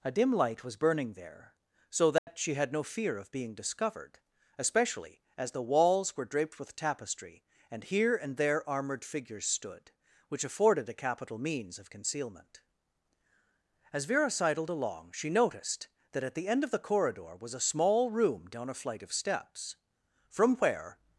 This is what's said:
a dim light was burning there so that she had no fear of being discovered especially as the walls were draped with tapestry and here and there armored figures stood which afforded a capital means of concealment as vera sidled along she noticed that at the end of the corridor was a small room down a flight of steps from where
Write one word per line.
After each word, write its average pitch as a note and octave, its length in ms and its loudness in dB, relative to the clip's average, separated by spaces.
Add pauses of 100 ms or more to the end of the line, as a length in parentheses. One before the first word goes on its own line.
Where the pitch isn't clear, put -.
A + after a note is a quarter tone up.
a C3+ 80 -4
dim B3 220 4
light B2 300 2
was B2 140 -10
burning D3+ 360 2
there F2 420 -18 (340)
so E3 220 4
that - 280 0
she D3 160 -2
had C#3 160 0
no D3+ 100 0
fear E3+ 360 -2
of G2+ 140 -12
being A#2+ 220 -4
discovered A2 680 -6 (380)
especially B2 640 0 (160)
as B2+ 140 -4
the C3+ 100 -6
walls E3+ 560 4
were C3 80 -4
draped D3+ 340 -2
with - 160 -12
tapestry A2+ 680 -6 (260)
and A2+ 160 -10
here A3 300 2
and C#3 220 -6
there D3 300 2
armored C#3 380 -4
figures A2+ 400 -8
stood - 460 -6 (380)
which C#3+ 140 -6
afforded D#3 460 4
a A#2 40 -10
capital A#2+ 440 -6
means A#2+ 400 -4
of G2+ 140 -18
concealment G#2 720 -8 (1300)
as C#3+ 140 -4
vera C4+ 240 2
sidled D#3+ 400 0
along F#2 420 -4
she - 180 -4
noticed F#3 580 0 (240)
that C3 120 -2
at C3 100 -6
the F3+ 140 -4
end C4 160 2
of C4+ 80 -2
the G#3+ 60 0
corridor G2+ 580 0
was A2+ 180 -10
a B2 60 -10
small G#3 500 4
room E3 360 2
down A#2 240 -8
a C3 40 -8
flight A2+ 280 -6
of F#2+ 100 -10
steps - 640 -4 (520)
from A#3+ 280 4
where F2+ 440 0 (180)